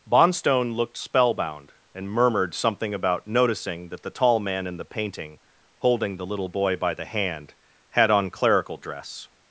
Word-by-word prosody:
Bonstone 135 -9 +4
looked 120 +1 -3
spellbound, 80 - 0 0.2
and 95 +1 -9
murmured 110 -6 +2
something 110 +3 -1
about 95 -1 -1
noticing 110 -7 0
that 90 - -12
the - - -6
tall 120 -3 +3
man 95 -2 -3
in 90 -1 -7
the - - -9
painting, 95 -8 -7 0.4
holding 120 -6 +1
the 90 - -7
little 95 -1 -5
boy 95 0 0
by 90 -1 -1
the - - -8
hand, 90 -9 -4 0.4
had 110 - +5
on 100 -3 +3
clerical - - +1
dress. - - -11
100 Hz, 165 wpm, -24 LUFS, 90-115 Hz, 0.4 s, had